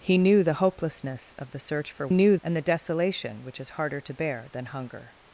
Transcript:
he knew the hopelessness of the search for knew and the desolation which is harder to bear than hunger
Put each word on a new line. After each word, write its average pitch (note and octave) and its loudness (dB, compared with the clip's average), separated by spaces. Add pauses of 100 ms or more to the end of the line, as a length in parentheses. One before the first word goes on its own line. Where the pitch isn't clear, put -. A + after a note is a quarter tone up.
he F#3 4
knew F#3+ 6
the D#3 2
hopelessness D3+ -2
of B2+ -12
the C#3 -12
search D3 -4
for C#3+ -6
knew F#3+ 6
and E3 -2
the D#3+ 0
desolation E3 -2
which C3 -12
is C3+ -8
harder C#3+ -4
to - -12
bear C3 -6
than B2+ -8
hunger A#2+ -12 (180)